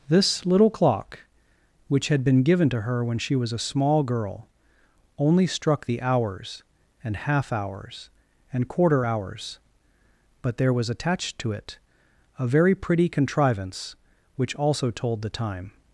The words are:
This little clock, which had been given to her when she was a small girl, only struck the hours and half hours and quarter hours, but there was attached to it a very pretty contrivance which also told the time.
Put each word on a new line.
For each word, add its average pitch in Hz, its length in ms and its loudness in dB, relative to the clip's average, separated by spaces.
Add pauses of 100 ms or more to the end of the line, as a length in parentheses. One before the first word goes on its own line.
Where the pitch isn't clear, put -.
This 180 360 2
little 190 240 6
clock, 143 500 0 (680)
which 139 220 0
had 143 140 2
been 131 200 6
given 170 260 4
to 117 120 -2
her 120 220 -2
when 117 140 -2
she 139 180 -2
was 120 180 -2
a 113 60 -6
small 143 440 0
girl, 113 440 -6 (720)
only 170 300 4
struck - 400 -2
the 120 160 -4
hours 117 640 -2 (400)
and 110 140 -4
half 143 360 -2
hours 101 560 -8 (440)
and 123 160 -2
quarter 151 360 2
hours, 107 560 -6 (840)
but 120 180 -4
there 131 160 2
was 120 160 0
attached - 500 -6
to 113 120 -4
it - 280 -10 (580)
a 131 100 -4
very 165 280 4
pretty 175 340 0
contrivance 127 840 0 (400)
which 127 200 -4
also 147 360 0
told 117 300 -4
the 110 80 -6
time. 98 420 -8 (220)